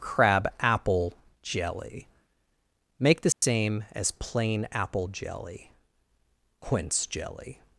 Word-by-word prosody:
CRAB 100 -1 +4
APPLE 90 -1 +2 0.3
JELLY. - - -6 0.9
Make 155 +5 +6
the 180 - +3
same 110 -8 +2
as 95 -3 0
plain 110 0 -2
apple 95 -3 -3
jelly. 95 -1 -11 0.9
QUINCE - - 0
JELLY. - - -10
105 Hz, 90 wpm, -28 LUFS, 95-115 Hz, 0.9 s, Make